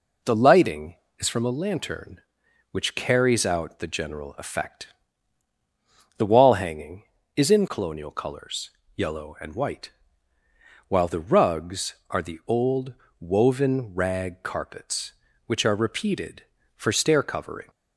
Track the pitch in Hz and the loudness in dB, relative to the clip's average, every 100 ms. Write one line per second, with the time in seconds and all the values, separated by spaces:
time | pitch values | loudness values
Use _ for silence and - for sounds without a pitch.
0 | _ _ - 110 131 185 139 76 78 - | _ _ -2 6 8 8 6 -2 -12 -16
1 | _ _ - 120 120 127 196 180 - 82 | _ _ -4 -2 -4 -4 -4 -6 -6 -10
2 | 82 87 _ _ _ _ _ 95 - - | -12 -20 _ _ _ _ _ -6 -4 -6
3 | - 123 127 117 98 87 78 - 85 - | 0 2 4 2 0 -2 -4 -10 -10 -8
4 | 78 76 71 - - - 76 _ - _ | -8 -8 -12 -14 -8 -8 -8 _ -20 _
5 | _ _ _ _ _ _ _ _ _ _ | _ _ _ _ _ _ _ _ _ _
6 | _ _ 101 117 135 101 90 78 71 95 | _ _ 4 6 6 4 -2 -6 -12 -16
7 | _ _ _ - 143 214 196 - 87 76 | _ _ _ -2 4 4 2 -4 -6 -6
8 | 73 - 78 71 - - - _ _ - | -10 -8 -10 -12 -12 -12 -12 _ _ -6
9 | 85 78 76 76 78 90 131 76 - _ | -4 -4 -12 -14 -12 -6 -6 -6 -16 _
10 | _ _ _ _ _ _ - - _ 95 | _ _ _ _ _ _ -20 -20 _ 2
11 | 87 87 82 196 110 80 87 92 - - | 2 -2 4 4 4 0 -6 -8 -8 -10
12 | _ 92 87 80 - 117 127 135 131 - | _ -4 -4 -12 -2 0 0 -2 -6 -16
13 | _ _ 85 98 123 127 139 131 113 90 | _ _ 0 4 4 4 0 0 -4 -4
14 | 92 92 92 87 - 85 73 - - - | -2 -2 -6 -8 -8 -8 -8 -14 -8 -8
15 | - _ _ _ - 113 113 104 110 - | -8 _ _ _ -6 0 2 2 0 -2
16 | 208 180 82 - _ _ _ _ 113 - | -4 -4 -6 -14 _ _ _ _ -2 0
17 | - 151 - 78 - - - _ _ | 4 2 2 -6 -8 -14 -14 _ _